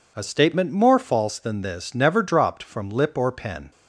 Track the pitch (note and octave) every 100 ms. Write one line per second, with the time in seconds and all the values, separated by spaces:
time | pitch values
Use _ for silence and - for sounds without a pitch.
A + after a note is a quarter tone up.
0 | _ - G2+ - D#3 F3 F3+ F3+ A#3+ C4
1 | - A#2 G#2+ - A#2 G#2 F#2+ F2 - A#2+
2 | C#3+ G3+ F#3+ E3 G#2 - - A#2 G2 A2+
3 | D3+ C#3+ B2+ B2+ A2 D#2+ C#2 _